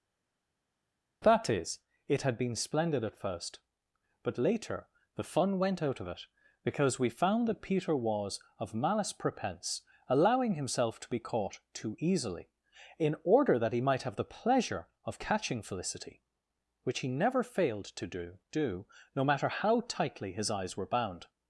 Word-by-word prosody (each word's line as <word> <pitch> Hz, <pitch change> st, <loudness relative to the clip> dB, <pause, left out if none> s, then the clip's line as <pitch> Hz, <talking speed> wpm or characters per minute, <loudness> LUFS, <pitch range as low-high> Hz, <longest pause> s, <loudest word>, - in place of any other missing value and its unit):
That 225 Hz, +1 st, +7 dB
is, -, -, 0 dB, 0.3 s
it 140 Hz, -2 st, +2 dB
had 130 Hz, -4 st, +1 dB
been 125 Hz, -2 st, -2 dB
splendid 150 Hz, +4 st, +1 dB
at 105 Hz, -, -7 dB
first; 90 Hz, -4 st, -6 dB, 0.6 s
but -, -, -3 dB
later 200 Hz, -, 0 dB, 0.3 s
the -, -, -4 dB
fun 195 Hz, +1 st, +2 dB
went 190 Hz, -1 st, +1 dB
out 135 Hz, -7 st, -1 dB
of 95 Hz, -, -8 dB
it 90 Hz, -, -10 dB, 0.4 s
because 135 Hz, -4 st, +2 dB
we 125 Hz, -2 st, +3 dB
found 195 Hz, -, +2 dB
that 220 Hz, -5 st, -1 dB
Peter 185 Hz, -4 st, +1 dB
was, 105 Hz, -6 st, -1 dB, 0.2 s
of -, -, -7 dB
malice 205 Hz, -, +1 dB
prepense, -, -, -4 dB, 0.3 s
allowing 250 Hz, -5 st, +5 dB
himself 120 Hz, -5 st, 0 dB
to -, -, -12 dB
be -, -, -2 dB
caught -, -, -3 dB
too 110 Hz, -2 st, -6 dB
easily, 150 Hz, -, 0 dB, 0.5 s
in 155 Hz, -1 st, +2 dB
order 245 Hz, -, +7 dB
that 115 Hz, 0 st, +1 dB
he 120 Hz, 0 st, +1 dB
might 135 Hz, -1 st, +3 dB
have -, -, -6 dB
the -, -, -1 dB
pleasure 230 Hz, -, +1 dB, 0.2 s
of -, -, -7 dB
catching -, -, -1 dB
Felicity -, -, -7 dB, 0.6 s
which 125 Hz, -, -2 dB
he 135 Hz, -, -3 dB
never 240 Hz, -, +3 dB
failed 185 Hz, -, 0 dB
to -, -, -8 dB
do 90 Hz, +1 st, -9 dB
do, 130 Hz, -, -2 dB, 0.3 s
no 135 Hz, -, +1 dB
matter 140 Hz, 0 st, +3 dB
how 225 Hz, +3 st, +3 dB
tightly 125 Hz, -, -3 dB
his 105 Hz, +4 st, -1 dB
eyes 95 Hz, -3 st, -4 dB
were 95 Hz, -, -3 dB
bound. 105 Hz, -8 st, -2 dB
135 Hz, 160 wpm, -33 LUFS, -, 0.6 s, That